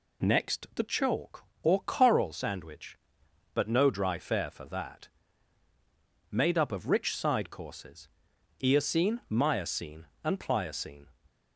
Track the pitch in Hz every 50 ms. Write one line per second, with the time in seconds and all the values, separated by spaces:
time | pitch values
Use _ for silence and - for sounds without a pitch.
0 | _ _ _ _ - 98 113 - - - - - - - - - 220 - - -
1 | 269 262 180 82 73 - - - - _ _ _ - 156 185 196 - - - -
2 | 254 247 190 135 104 85 - - - 117 98 92 82 80 76 - - - - _
3 | _ _ _ _ _ _ _ _ _ _ _ 117 101 104 117 123 143 139 98 95
4 | 95 92 87 82 - - 113 104 85 71 - - 67 69 90 92 87 65 - -
5 | - - _ _ _ _ _ _ _ _ _ _ _ _ _ _ _ _ _ _
6 | _ _ _ _ _ _ 107 107 135 170 165 165 151 135 107 90 78 117 180 233
7 | - - - - - 156 135 110 101 - - - 82 76 - - - 69 71 -
8 | - _ _ _ _ _ _ _ _ _ _ _ - 131 135 147 139 - - 165
9 | 175 208 233 233 _ _ 107 113 139 156 135 101 85 - - - 87 76 76 80
10 | 80 _ _ _ - 156 190 185 - - 127 107 92 80 76 - - 80 71 71
11 | 69 65 - _ _ _ _ _ _ _ _